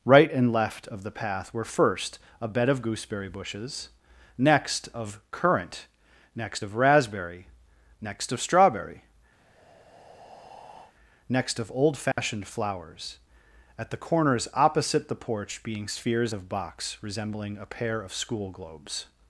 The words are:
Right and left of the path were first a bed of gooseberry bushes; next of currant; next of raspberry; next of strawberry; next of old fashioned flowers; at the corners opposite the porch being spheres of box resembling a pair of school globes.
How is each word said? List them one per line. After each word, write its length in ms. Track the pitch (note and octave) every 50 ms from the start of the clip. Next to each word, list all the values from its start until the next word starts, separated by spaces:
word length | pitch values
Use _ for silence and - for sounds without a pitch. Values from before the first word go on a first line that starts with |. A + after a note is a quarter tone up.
| _
Right 300 | A#2+ C3 C#3+ D#3+ D3 D#3+
and 180 | C3 B2 A#2+
left 360 | A2+ A2+ A2 G2+ - - -
of 160 | - A#2+ G2+ F#2+
the 80 | G#2+
path 420 | - - - G#2 F#2+ F#2+ F#2 - -
were 120 | A#2 A2
first 520 | - - - D#3+ A2+ F#2 - - - - - - - - _
a 60 | A#2
bed 220 | A2+ G2 A#2+ A#2+ B2+
of 120 | C#3+ C3
gooseberry 480 | A2+ A2+ A2 G#2 - - G#2+ G2+ G2 F#2+
bushes; 600 | F2 G2 F#2 - - G2+ A2 C#3 - - - - _ _ _ _ - - - - _
next 540 | - B2+ D3+ D3+ C3+ - - - - - - -
of 260 | A#2 A2+ G#2 G#2 G#2+ _ _
currant; 560 | - - - F3 E3+ G#2 F2 D#2+ - - - _ _ _ _ _ _ _ _ _ _
next 300 | A2+ A2+ G2+ - -
of 140 | A2 G2+ G2+
raspberry; 720 | A#2 B2+ C#3 D3 D3 B2+ A2 G#2 G2 F2+ E2+ F2 F2+ F#2+ - - - _ _ _ _ _ _ - _
next 300 | G#2+ G#2 G2+ - - -
of 100 | C3 A#2+
strawberry; 600 | - - E3 F3+ G3 F#3 A#2+ F#2+ D#2+ D#2 D2+ - _ _ _ _ _ _ _ _ _ _ _ _ _ - - - - - - - - - - - - - - - - - - - - - - - - - _ _ - _ _ _ _ -
next 320 | B2 B2+ B2 - - -
of 100 | A2+ -
old 260 | - C3 C#3+ D#3+ C#3+
fashioned 520 | - - - C3 - A#2 - - G#2 G2 -
flowers; 680 | - A#2 G#2+ G#2 G2 F2+ E2 D#2 D#2 - - - - - _ _ _ - _ _ _ - - _ _ -
at 120 | A2+ -
the 60 | -
corners 520 | - - - E3+ E3 D#3 C#3+ B2+ A2+ - - -
opposite 520 | B2+ C#3+ D3+ D#3 D#3+ C#3+ - - D3+ D3
the 80 | - A2+
porch 480 | - - - A2+ G#2 G2+ - - -
being 240 | - A2+ A2 G#2 G#2+
spheres 480 | G2 - - - A#2+ A#2 A#2 A#2+ A2
of 160 | G#2+ G2+ F#2 F#2
box 480 | G2+ G2 F2+ E2 - - - - - -
resembling 560 | - G#2+ F#2+ A2 G#2+ G#2+ G#2 G#2+ G#2 G#2 G#2 G2+
a 80 | G2+
pair 340 | - - - A#2+ A2+ A2 A2
of 140 | G2 F#2 -
school 340 | - - - A#2+ G#2+ G2+ F#2+
globes. 600 | F2 F#2 F2 D#2+ D#2+ D#2+ F2+ - - - - - _ _ _